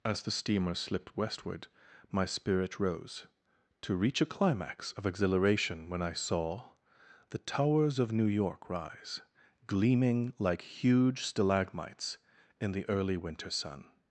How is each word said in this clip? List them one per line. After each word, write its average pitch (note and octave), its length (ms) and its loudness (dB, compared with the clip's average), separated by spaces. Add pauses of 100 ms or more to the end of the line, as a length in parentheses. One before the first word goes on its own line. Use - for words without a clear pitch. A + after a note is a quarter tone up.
As G#2+ 200 0
the - 80 -4
steamer F#2+ 420 0
slipped - 420 -4
westward F#2+ 520 -6 (420)
my F#2+ 160 2
spirit F#2 540 -2
rose, E2+ 480 -4 (540)
to G2+ 140 -2
reach G#2 260 2
a D#3 40 6
climax C3 680 -2
of F#2+ 120 -12
exhilaration F#2+ 840 2
when F2+ 120 -2
I E2+ 120 -2
saw E2+ 560 -2 (600)
the - 80 -8
towers D3+ 640 0
of A#2 120 2
New A2 140 2
York G#2 440 0
rise - 520 -8 (460)
gleaming A#2+ 680 2
like F2+ 240 0
huge B2+ 640 4
stalagmites F#2+ 920 0 (420)
in G#2 120 -2
the F#2+ 180 -4
early F#2+ 260 0
winter E2+ 340 -8
sun. - 420 -8 (180)